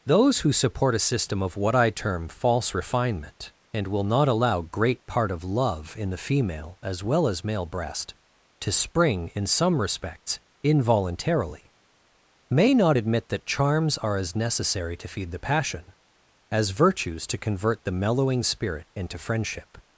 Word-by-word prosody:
"Those 250 +4 +6
who 155 - +2
support 135 -2 +2
a 110 - +4
system 105 -4 0
of 90 -3 -5
what 105 +4 0
I 120 -3 +5
term 90 -7 -4
false 120 +4 +1
refinement, 100 - -3 0.2
and 100 -4 -4
will 100 0 -1
not 135 +7 +3
allow 115 -5 +2
great 110 +9 -1
part 115 -4 0
of 90 -3 -6
love 95 -6 -3
in 105 -3 -5
the 90 - -5
female, 90 - -3
as 95 0 -6
well 155 +9 +2
as 90 -8 -2
male 105 -4 -3
breast, 85 -2 -6 0.5
to - - -3
spring 140 - +3
in 100 -1 -3
some 165 - +4
respects - - -2 0.2
involuntarily, 115 - +1 0.8
may 200 - +5
not 175 - +5
admit 115 -1 0
that 100 - -5
charms 150 +2 +2
are 105 -3 -2
as 90 -3 -4
necessary 100 -6 0
to - - -12
feed 95 -4 -8
the 90 - -8
passion, 95 - -2 0.6
as 110 -2 +1
virtues 90 - +1
to - - -1
convert 110 +1 -2
the 100 - -3
mellowing 120 +7 +1
spirit - - -1
into 90 0 -7
friendship. 110 +3 -5
110 Hz, 160 wpm, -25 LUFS, 90-130 Hz, 0.8 s, Those